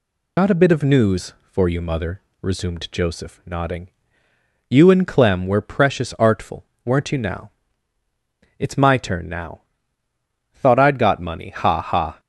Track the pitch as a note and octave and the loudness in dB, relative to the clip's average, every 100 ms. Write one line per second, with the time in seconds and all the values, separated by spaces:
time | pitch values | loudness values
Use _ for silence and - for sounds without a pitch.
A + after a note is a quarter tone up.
0 | _ _ _ - G3 F3 F3 D#3 C#3 C#3 | _ _ _ -2 2 4 4 4 2 4
1 | G#2 F#2 - _ _ - F2+ E2+ E2+ E2 | 4 0 -6 _ _ -2 0 -2 -4 -4
2 | E2+ F#2+ _ _ G2 F#2 F2+ E2+ - - | -4 -8 _ _ -6 -4 -6 -8 -10 -4
3 | F2 - D#2+ _ - E2+ E2+ F2 F2+ _ | -4 -6 -14 _ -12 -8 -8 -8 -12 _
4 | _ _ _ _ _ _ _ B2 F3+ F#3 | _ _ _ _ _ _ _ 6 6 6
5 | F3+ - A2+ F#2 F#2 G#2 - - C#3+ - | 2 2 2 2 -2 -2 -4 -2 -2 -2
6 | B2 - A2+ G#2+ - - _ _ A#2+ C3+ | -10 2 2 2 -6 -18 _ _ -2 -2
7 | - D3 G2+ G#2 G#2 _ _ _ _ _ | -2 -6 -4 -8 -14 _ _ _ _ _
8 | _ _ _ _ _ _ - - C3+ C3 | _ _ _ _ _ _ -6 0 2 2
9 | - F2 E2+ F2 E2+ - _ _ _ _ | -2 -8 -6 -12 -12 -16 _ _ _ _
10 | _ _ _ _ _ _ C3 B2 C#3 C3+ | _ _ _ _ _ _ 2 4 2 2
11 | G#2+ F2 F2 E2 G2 - G2+ E2 - F2+ | 0 0 -6 -10 -12 -2 0 0 -2 -4
12 | D#2+ - | -4 -8